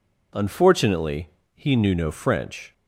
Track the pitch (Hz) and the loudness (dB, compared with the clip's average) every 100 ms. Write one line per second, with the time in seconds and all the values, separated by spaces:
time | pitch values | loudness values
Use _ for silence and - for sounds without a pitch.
0 | _ _ _ 101 101 - 180 180 113 87 | _ _ _ -6 -6 4 4 4 2 0
1 | 78 73 85 _ _ _ 151 127 101 87 | -4 -6 -10 _ _ _ -2 2 2 0
2 | 80 - 139 90 53 - - _ | -2 -4 -2 -2 -4 -14 -20 _